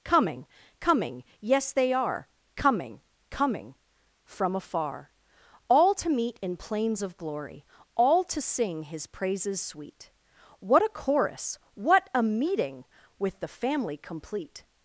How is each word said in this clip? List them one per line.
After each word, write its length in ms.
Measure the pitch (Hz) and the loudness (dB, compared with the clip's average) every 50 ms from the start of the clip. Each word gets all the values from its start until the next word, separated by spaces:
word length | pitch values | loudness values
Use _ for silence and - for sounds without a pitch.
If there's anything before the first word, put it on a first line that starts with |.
| _ | _
Coming, 440 | - 339 330 226 160 131 123 - _ _ - - _ _ _ | 4 4 4 4 4 -2 -8 -14 _ _ -20 -20 _ _ _
coming, 440 | - 339 330 240 170 123 127 123 - _ _ _ | 2 2 2 2 2 -2 -6 -10 -14 _ _ _
yes, 320 | - 208 262 269 269 - | 0 2 2 2 2 0
they 220 | - 269 254 254 254 | 2 2 2 2 2
are, 340 | 254 254 185 113 - - _ _ _ _ _ _ | 0 0 -2 -2 -4 -8 _ _ _ _ _ _
Coming, 460 | - - 285 254 180 131 117 104 - _ _ _ _ _ _ | 2 2 2 2 2 -4 -8 -14 -18 _ _ _ _ _ _
coming, 460 | - - 277 277 208 120 90 117 135 _ _ _ _ _ _ _ _ _ _ | -4 -2 0 0 0 -4 -6 -14 -18 _ _ _ _ _ _ _ _ _ _
from 300 | _ - - 202 180 185 | _ -4 -2 -2 0 0
afar: 560 | 185 - - - 165 156 147 139 147 143 _ _ _ _ _ _ _ _ _ - - _ - | -4 -6 -4 -4 -4 -4 -4 -6 -10 -14 _ _ _ _ _ _ _ _ _ -20 -20 _ 4
All 240 | 240 285 339 381 | 6 6 6 6
to 160 | 403 - - 339 | 4 2 0 0
meet 300 | 294 240 233 240 - - | 0 2 0 -2 -4 -6
in 140 | - 180 180 | -6 -6 -6
plains 480 | 170 - - 220 208 220 226 220 196 | -6 -6 -6 -2 0 0 0 0 -2
of 140 | 202 185 170 | -4 -6 -8
glory, 480 | _ 170 156 151 147 147 - - 147 - _ _ - - _ _ | _ -8 -6 -6 -6 -8 -10 -14 -16 -20 _ _ -20 -20 _ _
All 260 | - 240 269 311 359 359 | 2 4 6 6 4 2
to 160 | - - 311 | 0 -4 -4
sing 420 | - - - - 233 196 165 156 | -2 -2 0 0 0 -2 -2 -6
His 240 | 156 143 165 156 - | -8 -8 -8 -10 -10
praises 540 | - - - 190 190 190 190 - 202 196 185 | -10 -8 -4 -2 -2 -2 -2 -2 -4 -2 -2
sweet: 540 | - - - 151 147 - _ _ - _ _ _ _ _ _ _ - - - _ | -4 -4 -6 -10 -16 -16 _ _ -20 _ _ _ _ _ _ _ -20 -20 -20 _
What 240 | - 190 247 330 415 | 0 4 4 4 4
a 60 | 440 | 2
chorus, 680 | _ - - 269 285 294 214 - 165 - - - - - _ _ _ | _ -4 -2 2 2 2 2 0 -2 -6 -8 -8 -8 -10 _ _ _
what 360 | 202 196 285 370 392 - - - | -6 2 4 4 4 4 0 0
a 80 | 254 | 0
meeting, 600 | 226 220 214 220 269 349 392 254 165 135 135 127 131 _ _ - - _ _ _ | 0 2 0 0 0 0 0 0 -2 -2 -4 -12 -18 _ _ -20 -20 _ _ _
With 220 | 196 190 - _ | -4 -4 -4 _
the 80 | 180 151 | -10 -10
family 480 | - - - 254 294 294 233 160 151 | -8 -4 -2 -2 0 0 -2 -4 -6
complete! 680 | 147 - - 170 156 - - - 202 160 - _ - _ _ _ _ | -8 -10 -10 -10 -10 -8 -8 -8 -8 -8 -8 _ -20 _ _ _ _